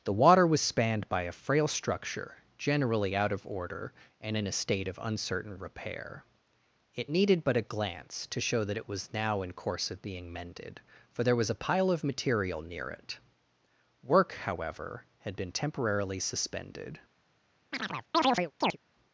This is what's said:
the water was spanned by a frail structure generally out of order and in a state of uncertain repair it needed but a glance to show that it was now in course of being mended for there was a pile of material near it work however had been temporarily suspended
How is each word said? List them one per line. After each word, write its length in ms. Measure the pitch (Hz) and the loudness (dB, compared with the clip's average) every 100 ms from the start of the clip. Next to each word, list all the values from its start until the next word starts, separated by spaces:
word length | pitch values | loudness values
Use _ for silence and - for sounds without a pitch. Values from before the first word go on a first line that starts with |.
the 100 | - | 0
water 340 | 101 143 185 175 | 6 8 10 8
was 140 | 151 | 4
spanned 460 | - - 113 110 - | 2 2 2 0 0
by 140 | 92 | -2
a 80 | 87 | -2
frail 360 | - - 143 156 | -6 0 2 2
structure 720 | - - 90 - - - - _ - | -2 -2 -4 -4 -8 -10 -16 _ -6
generally 580 | - 147 127 113 101 | -2 0 2 2 2
out 160 | 98 104 | 2 2
of 140 | 98 | 0
order 480 | - 101 87 95 101 - - _ | -4 -6 -6 -8 -10 -12 -20 _
and 160 | 110 | -4
in 120 | 107 98 | -2 -2
a 40 | |
state 360 | - - 101 92 | -4 0 0 -2
of 120 | 92 | -4
uncertain 580 | 113 107 - 92 107 92 | -4 -4 -2 -4 -6 -10
repair 640 | 87 - - - - - - _ _ _ _ _ _ | -12 -10 -10 -10 -10 -14 -18 _ _ _ _ _ _
it 160 | - 120 | -10 -2
needed 340 | 160 202 180 | 2 4 4
but 140 | 143 120 | 4 2
a 40 | |
glance 640 | - 107 101 85 - - - | 0 -2 -2 -4 -10 -12 -6
to 120 | 127 | -4
show 240 | - 120 | 0 0
that 140 | 104 104 | 0 -4
it 100 | - | -4
was 260 | 101 - | -8 -6
now 280 | 107 110 104 | -2 0 0
in 100 | 92 | -2
course 400 | 87 - 87 - | -4 -6 -4 -4
of 100 | 92 | -6
being 300 | 104 92 87 | -8 -8 -8
mended 480 | 87 87 - - - _ - _ | -10 -10 -12 -14 -16 _ -20 _
for 120 | - | 0
there 120 | 123 120 | 4 4
was 140 | 107 | 2
a 60 | - | 0
pile 360 | - 185 190 | 0 2 2
of 120 | 170 | 2
material 580 | 143 127 139 113 92 80 | 0 0 0 2 0 -4
near 280 | 82 85 64 | -6 -8 -8
it 300 | - - - _ _ _ _ _ _ _ _ | -10 -12 -16 _ _ _ _ _ _ _ _
work 360 | 123 175 180 - - | 4 4 4 -2 -6
however 580 | 87 80 - - - - _ | -4 -4 -6 -10 -10 -14 _
had 160 | 107 92 | -8 -6
been 160 | 90 | -6
temporarily 680 | - 156 147 113 101 98 95 | -2 -4 0 2 2 0 -2
suspended 800 | - - - 92 92 - - 156 _ _ _ _ _ _ _ 277 214 131 - 330 269 214 170 _ 220 - _ _ _ | -4 -4 -4 -6 -8 -10 -10 -12 _ _ _ _ _ _ _ -8 -6 -8 0 4 4 4 0 _ 0 0 _ _ _